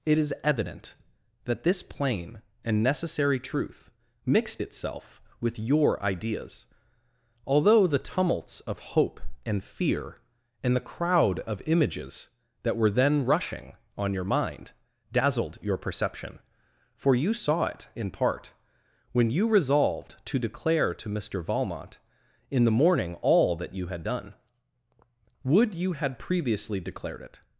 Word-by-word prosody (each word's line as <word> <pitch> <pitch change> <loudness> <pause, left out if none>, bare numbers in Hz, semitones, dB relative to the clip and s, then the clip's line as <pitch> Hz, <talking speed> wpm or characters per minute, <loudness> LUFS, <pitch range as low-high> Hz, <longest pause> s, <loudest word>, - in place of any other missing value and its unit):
It 155 0 +4
is 150 -2 +2
evident 135 -7 -2 0.5
that 120 0 -3
this 180 +2 +2
plain 115 -6 -4 0.2
and 110 -2 +1
necessary 145 +1 +2
truth 130 - -6 0.3
mixed - - +2
itself - - -6 0.2
with 120 -2 -2
your 145 +7 +3
ideas, 100 +3 -4 0.8
although 190 +9 +6
the 145 -5 +2
tumults 185 +3 -1
of - - -9
hope - - +2 0.2
and 100 -3 -2
fear, - - -3 0.4
and 125 0 +3
the 125 - -4
crowd 170 - +2
of 105 -3 -6
images 155 - 0 0.4
that - - +1
were 110 -2 +4
then 140 +5 +3
rushing - - -1 0.2
on 100 -1 -1
your 95 -1 -3
mind, 100 - -2 0.4
dazzled - - +1
your - - 0
perception; - - -4 0.6
for 135 -2 +3
you 160 - +2
saw 170 -8 +2
it - - -6
in 105 -5 -4
part, - - -2 0.6
when 120 -2 +3
you 200 - +2
resolved 150 -9 +2
to 135 - +1
declare 155 +8 0
to 110 - -8
Mister 105 -2 -3
Valmont 80 - -4 0.5
in 125 -3 +4
the 115 -1 +4
morning 140 - +3
all 85 0 +4
that 90 +2 -8
you 90 -2 -5
had 85 -3 -7
done. - - -5 1.1
Would 200 - +4
you 180 +1 -1
had 140 -5 -3
previously 115 - -1
declared - - -8
it! - - -17
130 Hz, 140 wpm, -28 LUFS, 105-155 Hz, 1.1 s, although